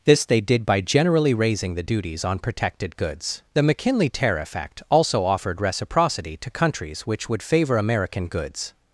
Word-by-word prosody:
This 150 -1 +7
they 115 -2 +3
did 115 +1 +1
by 100 -2 +3
generally 150 - +4
raising 110 -6 0
the 90 - -5
duties 85 -4 -4
on 95 +1 -2
protected - - -5
goods. - - -5
The 150 - +3
McKinley 180 - +2
Tariff - - -2
Act - - -9
also 155 +2 +4
offered 95 -1 -1
reciprocity 100 - 0
to 130 - -10
countries 135 - -2
which 110 -2 -5
would 115 -2 -3
favor 160 -6 +2
American 105 -4 -1
goods. - - -6
110 Hz, 170 wpm, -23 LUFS, 95-150 Hz, -, This